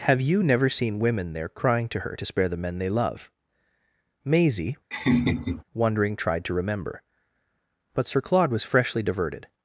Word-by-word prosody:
Have 135 -2 +5
you 165 +10 +2
never 135 - +4
seen 115 -5 -1
women 105 -8 0
there 80 +1 -6
crying 120 -2 0
to - - -4
her - - -7
to - - -6
'spare' 95 -2 0
the 90 - -5
men 90 +1 -5
they 95 0 -2
love?" 115 +3 -2 1.0
Maisie, 140 - +2 1.0
wondering, 110 -2 +1
tried 85 +1 -1
to 90 - -3
remember; 95 0 -4 0.9
but - - -1
Sir 135 - +1
Claude 180 +2 +3
was 110 - 0
freshly 125 -3 +2
diverted. - - -3
115 Hz, 160 wpm, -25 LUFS, 95-130 Hz, 1.0 s, Have